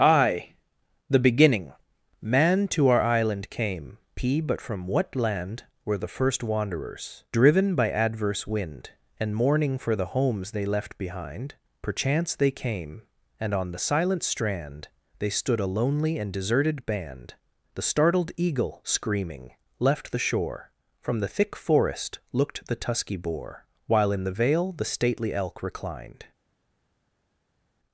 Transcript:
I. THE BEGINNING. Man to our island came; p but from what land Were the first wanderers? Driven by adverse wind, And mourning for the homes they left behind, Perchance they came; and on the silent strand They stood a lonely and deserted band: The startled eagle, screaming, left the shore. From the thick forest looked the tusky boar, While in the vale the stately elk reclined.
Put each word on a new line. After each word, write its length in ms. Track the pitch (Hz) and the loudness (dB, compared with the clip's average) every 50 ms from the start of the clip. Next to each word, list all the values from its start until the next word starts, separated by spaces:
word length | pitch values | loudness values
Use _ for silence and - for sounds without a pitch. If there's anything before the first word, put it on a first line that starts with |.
| 135 | 6
I. 520 | 156 160 147 131 110 90 87 - - _ _ _ _ _ _ _ _ _ _ _ _ | 6 6 6 4 4 2 -2 -6 -12 _ _ _ _ _ _ _ _ _ _ _ _
THE 80 | 131 131 | 2 6
BEGINNING. 540 | 120 131 117 127 156 147 123 101 85 69 - _ _ _ _ _ _ _ _ _ - | 6 6 8 8 6 6 6 2 -4 -10 -18 _ _ _ _ _ _ _ _ _ -2
Man 440 | 107 120 131 156 170 185 196 202 190 | 2 4 4 4 4 4 2 2 0
to 180 | - 156 143 | 2 4 4
our 140 | 131 123 120 - | 6 6 6 4
island 480 | 120 120 117 113 110 104 98 98 - | 4 2 2 2 0 0 -2 -6 -8
came; 480 | - - 113 104 95 82 73 65 - - _ _ _ | -4 -4 -2 -2 -2 -4 -8 -12 -14 -18 _ _ _
p 260 | - - 123 135 156 | -2 0 0 0 0
but 180 | 160 147 110 - | 0 -2 -2 -4
from 280 | - - 110 92 90 | -4 -6 -6 -6 -4
what 280 | 90 101 131 143 _ - | 0 0 0 0 _ -2
land 500 | 131 117 110 104 92 90 95 107 - - _ _ _ _ | -2 0 0 0 -2 -4 -6 -8 -10 -12 _ _ _ _
Were 140 | 107 104 95 | -4 -2 -2
the 80 | 110 | -4
first 360 | - - - 131 131 127 - - | -8 -2 0 0 0 0 0 -2
wanderers? 800 | 110 110 110 107 101 90 78 67 58 - - - - - - _ _ | -2 0 0 0 -2 -4 -6 -6 -8 -10 -10 -14 -14 -14 -18 _ _
Driven 440 | - 113 120 143 156 185 196 202 185 | 4 8 8 8 8 6 2 2 2
by 160 | 139 117 101 | 2 2 2
adverse 560 | 71 101 113 110 113 110 107 101 101 - - | 2 0 0 0 0 0 0 0 0 -2 -4
wind, 420 | - 107 107 95 80 73 62 - - - _ _ _ _ _ | -4 -2 -2 -2 -4 -8 -12 -16 -18 -20 _ _ _ _ _
And 160 | 110 107 104 | -4 -2 0
mourning 420 | 110 120 135 147 156 156 139 131 | 2 2 4 4 2 2 0 -2
for 180 | 131 - 120 110 | -2 0 -2 0
the 120 | 101 92 | 0 -2
homes 460 | 87 - 131 139 131 113 101 92 - - | -2 0 0 2 2 0 -2 -4 -4 -4
they 120 | 104 101 | -4 -2
left 320 | 101 104 104 - - - | 0 0 -2 -2 -6 -8
behind, 560 | - 95 87 87 92 82 71 73 90 127 147 - _ _ _ _ _ - | -6 -6 -6 -6 -8 -8 -8 -8 -8 -10 -10 -12 _ _ _ _ _ -6
Perchance 520 | 107 - - - 131 143 160 170 - - | -6 -4 -2 0 0 0 0 0 -2 -2
they 140 | - 139 139 | 0 0 0
came; 540 | 135 - - 123 110 92 80 73 78 113 - _ _ _ _ _ _ _ | 0 -2 -4 -4 -4 -4 -6 -8 -12 -14 -16 _ _ _ _ _ _ _
and 140 | 110 104 101 | -2 0 0
on 200 | 95 92 90 87 | 0 -2 -2 -4
the 40 | |
silent 460 | - - - 147 156 175 185 190 175 - | -4 -2 0 0 0 2 0 0 -2 -2
strand 640 | - - - 117 104 98 87 78 71 69 76 76 - _ _ _ _ _ - | -4 -2 -2 -2 -2 -2 -4 -6 -8 -12 -12 -14 -16 _ _ _ _ _ -4
They 100 | 104 104 | -4 -2
stood 300 | - - - - 120 107 | -2 -2 0 0 2 2
a 80 | 98 | 2
lonely 500 | 95 95 104 117 135 143 147 156 156 165 | 0 0 0 0 0 0 0 0 0 -2
and 160 | 131 107 101 92 | -2 -4 -4 -4
deserted 500 | 98 92 101 113 135 147 156 156 135 - | -4 -2 0 2 2 2 0 -2 -2 -4
band: 480 | - 107 98 82 71 65 65 60 - - _ _ _ _ _ _ _ _ | -4 -4 -4 -4 -8 -12 -14 -16 -18 -20 _ _ _ _ _ _ _ _
The 80 | - - | -6 -4
startled 480 | - - 147 151 170 175 180 175 156 - | -2 2 2 2 4 2 2 -2 -4 -4
eagle, 440 | - 175 180 147 123 101 78 - - _ | -2 -2 -2 0 0 -2 -2 -4 -10 _
screaming, 680 | - - - - 117 104 101 95 85 76 65 65 58 - _ _ _ _ _ | -4 -4 -2 0 -2 -2 -2 -2 -4 -8 -12 -14 -18 -20 _ _ _ _ _
left 320 | 123 131 147 - - - | 2 2 2 0 -4 -6
the 40 | - 123 | -4 -2
shore. 520 | - - - 104 85 76 57 - - _ _ _ _ _ _ _ | -2 -2 0 -2 -2 -4 -6 -10 -12 _ _ _ _ _ _ _
From 180 | _ - 123 113 | _ -4 -2 -2
the 80 | 101 | -2
thick 300 | 98 - - 208 - - | -2 0 0 0 0 -2
forest 640 | - - - 156 143 104 78 69 - - - - - _ _ | -10 0 4 4 4 4 2 0 -4 -10 -10 -12 -16 _ _
looked 380 | - 123 143 - _ - - - | 0 0 0 0 _ -16 -6 -6
the 80 | 120 | -6
tusky 400 | - - - 117 - - - 104 | -4 -2 -4 -4 -4 -4 -6 -8
boar, 500 | 87 87 82 82 73 64 50 - - _ _ _ _ _ - | -6 -4 -4 -4 -4 -6 -10 -14 -16 _ _ _ _ _ 2
While 240 | 113 107 104 101 | 4 4 4 2
in 100 | 101 98 | 2 0
the 80 | 95 95 | -2 -4
vale 400 | 95 104 117 131 151 170 180 190 | 0 0 2 2 2 0 0 -4
the 140 | 180 147 104 | -4 -6 -4
stately 500 | - - - 123 120 - - 113 107 69 | -6 -2 0 0 0 0 -2 -4 -4 -2
elk 260 | 98 95 90 - - | -2 -4 -4 -6 -6
reclined. 680 | - 92 - - - 90 78 62 58 57 - - - - _ _ _ _ _ _ _ _ _ _ _ _ _ _ _ _ _ _ _ _ _ _ _ _ _ _ _ _ _ _ _ _ | -8 -6 -6 -6 -8 -8 -8 -8 -12 -14 -16 -20 -20 -20 _ _ _ _ _ _ _ _ _ _ _ _ _ _ _ _ _ _ _ _ _ _ _ _ _ _ _ _ _ _ _ _